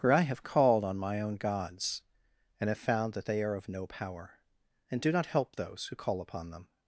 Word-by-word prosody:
For 125 - +6
I 150 +5 +9
have 135 -8 -1
called 125 -7 +6
on 95 0 -2
my 100 +2 -2
own 105 0 -2
gods 95 -3 -2 0.6
and 105 - +1
have 105 - -1
found 110 -2 +1
that - - -7
they 105 -1 0
are 105 -1 0
of 95 - -10
no 95 0 -6
power 90 -2 -10 0.5
and 125 - -2
do 155 - +4
not 170 -1 +2
help 140 -5 0
those - - -5
who - - -10
call - - -2
upon 85 0 -9
them". 85 +2 -15
105 Hz, 225 wpm, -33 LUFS, 95-125 Hz, 0.6 s, I